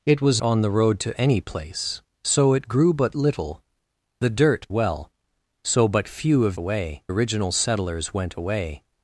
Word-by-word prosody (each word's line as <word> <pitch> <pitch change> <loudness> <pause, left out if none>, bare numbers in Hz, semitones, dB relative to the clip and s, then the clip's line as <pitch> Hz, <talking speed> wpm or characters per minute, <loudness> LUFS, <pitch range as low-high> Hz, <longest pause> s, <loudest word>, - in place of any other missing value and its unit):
It 150 -1 +4
was 135 -5 +4
on 115 -1 +2
the 105 -2 +1
road 110 0 +3
to 115 -1 -5
any 130 -6 +3
place, 80 -3 -6 0.2
so 135 -2 +5
it 135 -1 0
grew 155 +9 +4
but 135 -5 -1
little; 140 - -2 0.6
the 125 - +1
dirt 145 +6 +2
well, 95 -8 -2 0.5
so 115 -2 +4
but 105 -2 0
few 150 -6 +1
of 100 -5 -2
away 85 -4 -5
original 105 -1 -1
settlers 90 -5 -1
went 90 -3 -4
away. 85 -5 -5
110 Hz, 165 wpm, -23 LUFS, 90-130 Hz, 0.6 s, so